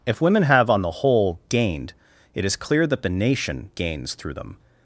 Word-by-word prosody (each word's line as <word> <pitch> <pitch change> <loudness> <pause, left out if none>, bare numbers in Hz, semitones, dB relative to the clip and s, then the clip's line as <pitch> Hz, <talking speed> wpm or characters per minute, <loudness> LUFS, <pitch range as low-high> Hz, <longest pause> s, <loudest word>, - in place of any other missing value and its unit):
If 115 +1 -3
women 195 +5 +4
have 130 -6 +5
on 100 - +4
the 85 -2 -3
whole 100 -4 +1
gained, 110 - -2 0.4
it - - -4
is 100 - +1
clear 155 +2 0
that 135 -3 -2
the 95 - -2
nation 100 +1 -2
gains 80 -7 -5
through - - -11
them. - - -14
110 Hz, 200 wpm, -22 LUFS, 90-135 Hz, 0.4 s, have